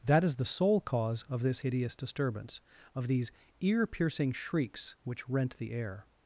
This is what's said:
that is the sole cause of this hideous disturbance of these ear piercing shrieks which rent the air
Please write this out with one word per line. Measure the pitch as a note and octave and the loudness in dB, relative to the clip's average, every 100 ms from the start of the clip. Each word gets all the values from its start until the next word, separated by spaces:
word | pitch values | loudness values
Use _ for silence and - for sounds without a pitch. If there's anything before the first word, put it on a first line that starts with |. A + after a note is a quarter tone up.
that | B2 D#3 | 6 4
is | F3+ | 4
the | B2+ | 0
sole | B2 - F#3+ G#3 | -2 2 4 4
cause | - A#2+ A2+ A#2 - | 2 0 0 -2 -4
of | B2+ | 0
this | B2+ B2+ | 0 0
hideous | C3 B2+ A#2+ | 0 0 -2
disturbance | - C3 - C3+ G#2+ - - _ - - | -4 -8 -2 -2 -2 -10 -14 _ -20 -10
of | C3+ B2 | -6 0
these | C3 A#2+ - - _ | 0 0 -8 -20 _
ear | F#3 A3+ A3 | 0 2 0
piercing | - E3 - C3+ | 0 -2 2 -2
shrieks | A#2+ - E3+ B2+ - - - | -2 -2 0 0 -4 -12 -10
which | A#2+ A#2+ - | -8 -8 -2
rent | C3+ B2+ - | 0 0 -4
the | A2+ | -6
air | A#2 A2+ G2 - _ | -4 -6 -8 -14 _